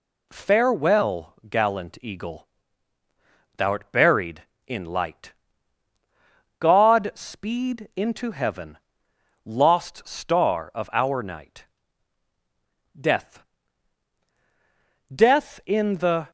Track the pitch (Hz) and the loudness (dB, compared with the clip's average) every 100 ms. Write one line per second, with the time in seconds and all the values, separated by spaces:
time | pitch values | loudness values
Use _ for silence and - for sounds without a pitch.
0 | _ _ _ - - 208 254 196 156 208 | _ _ _ -14 2 2 4 2 2 2
1 | 117 90 82 _ 107 113 107 98 87 - | 2 -4 -10 _ -4 0 0 -2 -10 -12
2 | 120 92 87 80 _ _ _ _ _ _ | -14 -10 -10 -12 _ _ _ _ _ _
3 | _ _ _ _ _ - 98 101 - 120 | _ _ _ _ _ -2 -2 -2 -4 2
4 | 165 123 85 80 _ _ _ 113 82 90 | 4 4 -2 -12 _ _ _ -10 -4 -4
5 | 82 - - _ _ _ _ _ _ _ | -4 -8 -20 _ _ _ _ _ _ _
6 | _ _ _ _ _ _ 160 190 214 226 | _ _ _ _ _ _ 4 6 6 4
7 | 202 - - - 208 240 254 240 202 - | 0 -12 -18 -10 -6 -4 -4 -8 -10 -6
8 | 220 226 240 151 120 92 80 76 _ _ | -4 -4 -8 -4 -4 -4 -14 -16 _ _
9 | _ _ _ _ - 113 147 175 - - | _ _ _ _ -10 2 4 4 -2 -20
10 | - - - 170 139 85 80 117 107 113 | -18 -16 -2 0 2 0 -6 -10 -4 -2
11 | 131 135 101 80 71 - _ _ _ _ | -2 -4 -6 -12 -16 -20 _ _ _ _
12 | _ _ _ _ _ _ _ _ _ 151 | _ _ _ _ _ _ _ _ _ -4
13 | 147 120 - - _ _ _ _ _ _ | 0 0 -4 -20 _ _ _ _ _ _
14 | _ _ _ _ _ _ _ _ _ _ | _ _ _ _ _ _ _ _ _ _
15 | _ 131 233 294 - - - 214 214 185 | _ 4 6 6 0 -20 -4 -2 0 0
16 | 175 165 151 | 0 0 -4